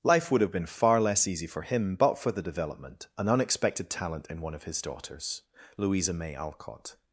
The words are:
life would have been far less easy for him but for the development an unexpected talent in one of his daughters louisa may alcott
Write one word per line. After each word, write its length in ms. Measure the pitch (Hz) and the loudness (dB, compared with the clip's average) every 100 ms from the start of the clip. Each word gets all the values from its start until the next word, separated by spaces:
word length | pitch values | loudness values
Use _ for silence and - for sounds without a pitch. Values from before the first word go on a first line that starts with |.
life 280 | - 170 - | 6 4 6
would 100 | 127 | 4
have 100 | 101 | 4
been 140 | 92 | 2
far 340 | 82 - 113 113 | -4 2 4 6
less 280 | 107 101 98 | 4 2 2
easy 180 | 85 | -2
for 160 | 82 - | -4 -8
him 340 | 90 123 98 | -2 0 0
but 220 | 92 139 - | 4 4 4
for 140 | 123 | -2
the 100 | 98 | -2
development 640 | 87 80 78 71 67 - - - | -4 -2 -4 -6 -14 -16 -16 -4
an 100 | 101 | 2
unexpected 580 | 127 123 - 110 - 92 | 2 2 0 0 -2 -8
talent 380 | - 90 80 - | -6 -4 -6 -8
in 100 | 80 | -8
one 140 | 80 | -8
of 80 | 76 | -8
his 180 | - 80 | -8 -6
daughters 640 | 71 64 - 73 - - _ - - - | -6 -10 -12 -10 -8 -10 _ -20 -18 -4
louisa 360 | 101 95 85 | 0 2 0
may 220 | 85 82 | -2 -6
alcott 600 | 69 78 - - - - - _ | -6 -8 -8 -14 -14 -16 -18 _